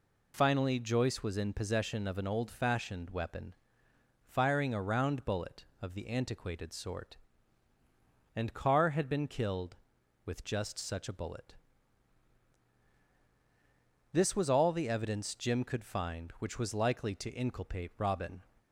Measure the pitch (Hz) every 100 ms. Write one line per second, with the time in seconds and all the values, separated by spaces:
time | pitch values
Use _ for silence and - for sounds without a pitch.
0 | _ _ _ - 139 139 135 127 113 117
1 | 127 - 113 98 101 - 101 110 107 113
2 | 98 95 98 110 113 - 123 120 - 92
3 | 85 90 80 90 90 - _ _ _ _
4 | _ _ _ - 131 143 139 107 95 113
5 | 139 139 - 95 - - - _ 95 92
6 | - 123 123 110 - 85 85 - - 90
7 | - - - _ _ _ _ _ _ _
8 | _ _ _ - 113 - 139 143 165 147
9 | 135 143 147 - 107 92 90 - _ _
10 | _ _ - - - 104 104 - - 98
11 | - 98 87 - - - _ _ _ _
12 | _ _ _ _ _ _ _ _ _ _
13 | _ _ _ _ _ _ _ _ _ _
14 | _ 147 185 208 147 131 170 165 127 113
15 | 110 104 101 - 120 120 123 120 - 101
16 | 85 82 85 - - - 110 107 117 127
17 | 110 95 110 - 123 - 117 95 87 -
18 | 104 90 85 87 - _ _